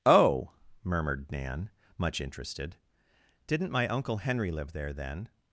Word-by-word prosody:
"Oh!" 65 -2 +9 0.3
murmured 75 -6 -1
Nan, 70 - -5 0.3
much - - 0
interested. - - -7 0.7
"Didn't 180 +5 +1
my 125 -2 +4
Uncle 120 -2 -1
Henry 115 -5 0
live 80 0 -5
there 75 -1 -5
then?" 75 - -7
85 Hz, 130 wpm, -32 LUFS, 70-120 Hz, 0.7 s, Oh